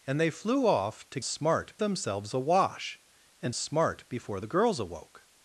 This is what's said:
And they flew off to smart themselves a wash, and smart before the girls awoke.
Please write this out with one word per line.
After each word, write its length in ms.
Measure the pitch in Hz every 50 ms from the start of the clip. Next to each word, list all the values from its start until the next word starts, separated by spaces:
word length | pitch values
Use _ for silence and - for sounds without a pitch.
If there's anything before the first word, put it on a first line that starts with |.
| _
And 140 | - 135 151
they 100 | 165 165
flew 360 | 147 - - 208 254 285 262
off 440 | 208 165 107 95 107 - - - _
to 80 | - 139 113
smart 500 | - - - 143 156 160 104 85 - - -
themselves 540 | 214 208 190 - - 117 98 101 101 107 -
a 60 | 131
wash, 600 | 131 147 175 190 165 110 - - - - - - _ _ _ _ _ _ _ _
and 120 | - - 117
smart 500 | - - - 147 156 165 117 - - - _
before 300 | 127 - - - 104 95
the 80 | 104
girls 320 | 117 - 180 226 247 196 139
awoke. 460 | 104 85 87 78 - - _ - - _ _ _